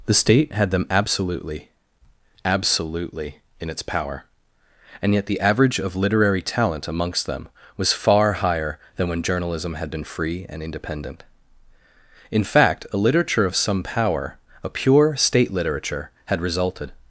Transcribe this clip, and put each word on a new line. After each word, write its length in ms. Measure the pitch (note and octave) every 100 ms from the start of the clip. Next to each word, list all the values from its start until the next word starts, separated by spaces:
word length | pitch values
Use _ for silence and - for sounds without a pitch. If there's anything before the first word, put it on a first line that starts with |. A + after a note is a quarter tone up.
| -
The 60 |
state 380 | - - A#2+ D#3
had 180 | G#2+ G2
them 160 | F#2 -
absolutely 800 | F#2+ G#2 - F#2 F2 D#2+ D#2 - _ _ _ - _ _ _
absolutely 920 | F#2 G2 F#2+ - E2 E2 F2 D#2 D2+ - _ _
in 100 | E2
its 140 | D#2
power; 420 | - F2 C#2+ C#2 - _ _ _ _ _ - -
and 140 | G2+
yet 140 | G2+ G2
the 120 | G2+
average 380 | G2+ G#2+ C3 -
of 180 | F#2
literary 460 | F2+ G2+ G#2+ G#2 F#2+
talent 460 | - - A2 D#2 D#2
amongst 400 | E2 F2 - -
them 220 | C2+ E2 _ - -
was 160 | F#2
far 400 | - - G#2 G#2+
higher 460 | F#2+ F#2 E2 D#2 D2+ -
than 140 | - F2+
when 120 | E2+
journalism 540 | D#2+ F2+ F2 E2 E2+
had 160 | D2+ D#2+
been 120 | D#2
free 440 | D2+ - D#2+ F2 F2+
and 140 | D#2+
independent; 600 | D#2+ D#2 - D2+ D2 - - _ _ - - _ _ _ _ - -
in 120 | A2
fact 440 | G2+ D3 A2+ E2 -
a 60 | G2+
literature 480 | G#2+ D#3+ E3 -
of 100 | F#2+
some 280 | - - F#2+
power, 560 | F2+ - A2 D#2 C2+ - _ -
a 80 | -
pure 440 | - C3 C#3 D3+
state 380 | C#3+ - B2+ B2
literature, 560 | F#2 D#2+ C#2+ - C#2+ D2 _
had 160 | - F#2
resulted. 520 | F2+ E2+ F#2 - C#2+ - -